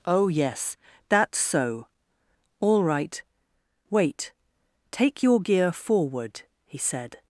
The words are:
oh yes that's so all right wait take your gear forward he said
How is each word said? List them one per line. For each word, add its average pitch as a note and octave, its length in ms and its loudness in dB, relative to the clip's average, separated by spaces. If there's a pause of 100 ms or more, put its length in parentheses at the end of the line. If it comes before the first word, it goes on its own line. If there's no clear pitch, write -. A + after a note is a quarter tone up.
oh F#3 220 2
yes D3+ 500 -2 (320)
that's - 280 2
so A#2 500 -2 (720)
all G#3 240 2
right D#3 380 -2 (720)
wait G3 400 0 (580)
take - 360 0
your B3 180 4
gear F3+ 320 2
forward C3+ 720 -2 (240)
he - 140 -14
said B2 380 -8 (220)